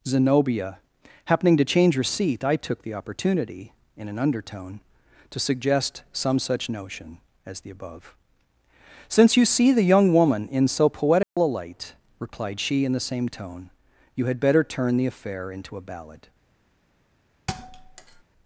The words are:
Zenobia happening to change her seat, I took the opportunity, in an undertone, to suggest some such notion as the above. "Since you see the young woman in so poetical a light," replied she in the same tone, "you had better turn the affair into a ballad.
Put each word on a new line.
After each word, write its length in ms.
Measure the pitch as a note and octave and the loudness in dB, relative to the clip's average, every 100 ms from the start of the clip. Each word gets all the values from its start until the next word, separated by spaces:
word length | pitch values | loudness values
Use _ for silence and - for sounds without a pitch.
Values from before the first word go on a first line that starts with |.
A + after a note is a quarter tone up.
| C3 | -2
Zenobia 680 | C3 C3 C#3+ C#3 A2+ F#2+ F#2+ _ _ _ - | 2 4 4 2 -4 -6 -12 _ _ _ -20
happening 300 | - E3 F3+ | -2 2 4
to 100 | D#3+ | 4
change 300 | C3+ F3 F3+ | 4 4 4
her 80 | C3+ | 2
seat, 400 | B2 - F#3+ A#2 | -2 -2 -2 -2
I 120 | C3 | -2
took 260 | D#3 - B2 | -4 -4 -8
the 120 | A2+ | -8
opportunity, 800 | G#2 G2+ G2+ F#3+ F#3 G#2 F#2 G#2+ _ _ | -12 -10 -6 -2 -2 -4 -10 -18 _ _
in 140 | - G#2+ | -14 -10
an 80 | G#2 | -4
undertone, 640 | C#3+ A#2 - G2+ F#2 G#2 _ _ _ _ _ | -2 -2 -8 -14 -14 -16 _ _ _ _ _
to 100 | C3 | -8
suggest 640 | - B2+ C3 C#3 - - _ | -4 -2 0 0 -2 -10 _
some 280 | - C3+ C3 | -6 -2 -2
such 320 | - B2 - | -2 -6 -4
notion 480 | A2 F#2+ - D#2+ E2+ _ _ | -10 -10 -16 -16 -20 _ _
as 160 | - F#2+ | -16 -16
the 80 | G#2 | -16
above. 460 | F#2+ F#2 E2 - _ _ _ _ _ _ _ _ - - | -14 -14 -16 -20 _ _ _ _ _ _ _ _ -20 -2
"Since 260 | - A3+ | 6 6
you 100 | B3 | 6
see 260 | A#3 - B3 | 4 4 4
the 120 | B3 | 4
young 300 | F3+ F#3+ G3 | 6 6 6
woman 340 | E3 D#3+ G#2+ G#2+ | 6 4 2 -2
in 180 | C3+ C3 | 0 0
so 220 | - D3+ | 4 0
poetical 560 | - D3 F3 G3+ - | 2 2 2 2 0
a 40 | E3 | -2
light," 440 | G#2+ F2 F2+ - - _ _ | -2 -8 -16 -18 -20 _ _
replied 420 | A#2 - G#2+ G2+ | -14 -8 -8 -6
she 260 | - C#3 | -4 -2
in 80 | C3+ | -2
the 60 | B2+ | -2
same 280 | - B2 A#2+ | -4 -4 -6
tone, 420 | - F#2+ F2 F2+ _ _ _ _ | -6 -14 -14 -18 _ _ _ _
"you 100 | - | -4
had 140 | B2 B2 | -4 0
better 240 | C#3 D#3 | 4 4
turn 340 | D3+ - B2 B2 | 2 -4 0 0
the 80 | |
affair 460 | B2+ - G#2+ F#2+ F#2 | -2 -6 -12 -10 -10
into 260 | F#2+ - G2+ | -12 -12 -14
a 40 | |
ballad. 480 | F#2 F2 D#2 D#2 _ _ _ _ _ _ _ _ _ _ _ _ - - - - - - _ - _ _ | -12 -14 -16 -20 _ _ _ _ _ _ _ _ _ _ _ _ -12 -12 -16 -20 -20 -20 _ -20 _ _